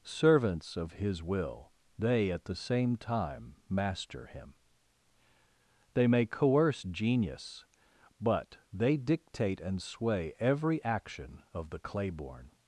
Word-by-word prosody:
Servants 120 - +4
of 85 -1 -6
his 95 -2 -3
will, 90 0 -4 0.3
they 110 -3 +2
at 85 +4 -6
the 95 -5 -6
same 125 +5 +1
time 110 - -5
master 95 -1 -3
him. - - -17 1.4
They 125 -1 +5
may 120 0 +6
coerce 145 +4 +4
genius, 110 +3 -2 0.5
but - - 0
they 120 +9 +3
dictate 140 - -1
and 95 +1 -5
sway 105 -5 -2
every 150 +6 +2
action 115 -3 -5
of 80 -2 -8
the - - -9
clay 100 -2 -4
born. 65 -6 -13
110 Hz, 125 wpm, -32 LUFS, 90-125 Hz, 1.4 s, may